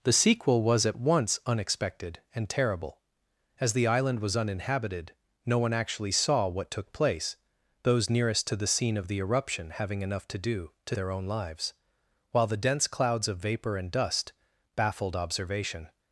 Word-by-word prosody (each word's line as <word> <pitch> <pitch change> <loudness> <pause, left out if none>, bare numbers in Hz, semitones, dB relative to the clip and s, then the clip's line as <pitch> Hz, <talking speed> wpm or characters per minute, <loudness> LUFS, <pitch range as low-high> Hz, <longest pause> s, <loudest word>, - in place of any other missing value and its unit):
The 125 - +4
sequel 135 - +6
was 115 -1 +5
at 110 - -2
once 140 - +3
unexpected 95 -6 -2
and 115 -5 -5
terrible. 105 -8 -1 0.6
As 125 -4 +2
the 120 -2 +3
island 125 +1 +2
was 105 +1 -1
uninhabited, 100 -4 -3 0.3
no 120 0 +2
one 120 -1 +2
actually 110 -3 -2
saw 95 0 +4
what 95 +2 -6
took - - -7
place, - - 0 0.5
those 120 -4 +3
nearest 115 -2 +2
to - - 0
the 105 -1 -3
scene 115 +1 +3
of 100 -3 -4
the 100 -1 -3
eruption 95 -6 -1
having 100 +1 -4
enough 95 0 -4
to 105 - -5
do 95 -7 -4
to - - -3
their 95 0 -3
own 95 0 -5
lives, 100 -7 -4 0.6
while 115 -1 +4
the 110 0 -2
dense 135 +7 +2
clouds 115 -4 +1
of 105 - -4
vapor 110 +1 -3
and 90 -1 -7
dust - - 0 0.4
baffled 100 -3 -1
observation. 90 -1 -4
105 Hz, 170 wpm, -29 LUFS, 95-120 Hz, 0.6 s, sequel